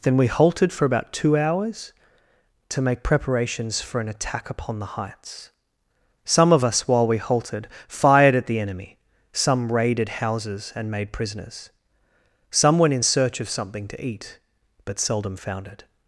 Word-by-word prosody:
Then 130 Hz, -3 st, +2 dB
we 130 Hz, -2 st, +5 dB
halted 170 Hz, +7 st, +3 dB
for 145 Hz, -, +1 dB
about 120 Hz, -5 st, -2 dB
two 150 Hz, -1 st, +2 dB
hours, 190 Hz, +9 st, -3 dB, 0.8 s
to 140 Hz, -, -3 dB
make 125 Hz, -2 st, -1 dB
preparations 120 Hz, -6 st, -1 dB
for 125 Hz, -, -5 dB
an 110 Hz, -, -6 dB
attack 110 Hz, 0 st, -7 dB
upon 115 Hz, -2 st, -9 dB
the 100 Hz, -, -10 dB
heights. -, -, -11 dB, 0.7 s
Some 165 Hz, 0 st, +6 dB
of 145 Hz, -6 st, +5 dB
us 120 Hz, +1 st, +1 dB
while 120 Hz, -2 st, +4 dB
we 115 Hz, -1 st, +1 dB
halted, 115 Hz, -1 st, -4 dB, 0.2 s
fired 140 Hz, -2 st, +6 dB
at 125 Hz, -, 0 dB
the 115 Hz, -1 st, -2 dB
enemy, 100 Hz, -2 st, -9 dB, 0.3 s
some 125 Hz, -4 st, +1 dB
raided 115 Hz, -2 st, -1 dB
houses 110 Hz, -2 st, -5 dB
and 110 Hz, -2 st, -7 dB
made 105 Hz, 0 st, -6 dB
prisoners; 105 Hz, 0 st, -9 dB, 0.8 s
some 150 Hz, +3 st, +5 dB
went 160 Hz, -4 st, +5 dB
in 125 Hz, -3 st, -1 dB
search 130 Hz, 0 st, +2 dB
of 110 Hz, -, -7 dB
something 105 Hz, -2 st, -7 dB
to -, -, -12 dB
eat, 115 Hz, -6 st, -10 dB, 0.5 s
but -, -, -7 dB
seldom 105 Hz, -3 st, -2 dB
found 95 Hz, 0 st, -9 dB
it. 100 Hz, 0 st, -19 dB
120 Hz, 165 wpm, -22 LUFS, 105-140 Hz, 0.8 s, Some